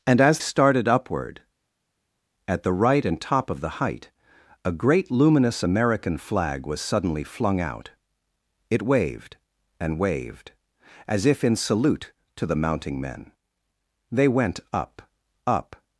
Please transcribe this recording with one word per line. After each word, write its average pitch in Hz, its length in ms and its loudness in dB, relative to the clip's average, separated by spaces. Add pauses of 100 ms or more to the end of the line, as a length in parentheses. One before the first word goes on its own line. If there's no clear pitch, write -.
And 127 140 4
as 139 200 6
started 131 480 2
upward, 87 540 -2 (1040)
at 90 160 -2
the 92 100 0
right 123 320 2
and 85 160 -2
top - 280 -2
of 71 120 -6
the 78 200 -8
height, 80 280 -6 (540)
a 90 80 -2
great 131 400 0
luminous 131 520 4
American 101 540 0
flag 73 480 -4
was 73 160 -6
suddenly 85 420 -2
flung 98 360 -2
out. 67 320 -8 (800)
It 113 140 0
waved 92 540 -2 (420)
and 80 200 -4
waved 71 520 -4 (560)
as 104 180 -2
if 143 180 4
in 117 120 4
salute 113 580 -2 (240)
to - 80 -4
the 80 100 -2
mounting 78 460 -2
men. 60 300 -12 (800)
They 139 180 2
went 117 320 0 (100)
up, - 300 -6 (440)
up. 104 300 -2 (240)